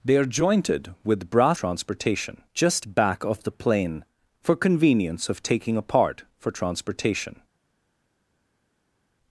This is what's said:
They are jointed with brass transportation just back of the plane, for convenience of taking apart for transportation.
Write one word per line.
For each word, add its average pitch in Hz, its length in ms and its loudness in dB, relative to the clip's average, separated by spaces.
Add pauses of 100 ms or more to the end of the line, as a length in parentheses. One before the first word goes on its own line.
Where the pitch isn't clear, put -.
They 135 140 4
are 139 80 2
jointed 120 760 0
with 98 260 -2
brass 131 300 4
transportation - 880 -4 (100)
just 160 440 -2
back 98 260 2
of 107 220 -4
the 107 60 -4
plane, 92 520 -2 (380)
for 170 160 2
convenience 135 720 2
of 98 120 -6
taking 113 360 -2
apart 104 480 0 (120)
for - 140 -6
transportation. - 920 -6 (1900)